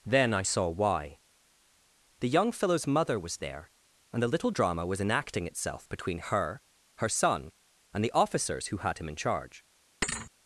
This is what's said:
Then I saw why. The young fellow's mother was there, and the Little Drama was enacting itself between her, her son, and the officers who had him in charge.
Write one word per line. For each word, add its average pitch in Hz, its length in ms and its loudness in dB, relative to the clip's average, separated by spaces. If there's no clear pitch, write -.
Then 120 280 4
I 95 100 2
saw 95 280 0
why. 82 500 0
The 127 80 0
young 196 240 4
fellow's 175 340 2
mother 143 320 2
was 85 180 -6
there, 71 340 -10
and 117 100 0
the 120 60 2
Little 170 220 0
Drama 87 360 0
was 95 160 -2
enacting 101 460 -2
itself - 420 -8
between 90 300 -6
her, 98 420 -2
her 113 120 -2
son, 85 420 0
and 104 100 -2
the 120 80 0
officers 151 560 0
who 107 100 -4
had 87 220 -2
him 80 100 -8
in 76 60 -8
charge. 78 500 -4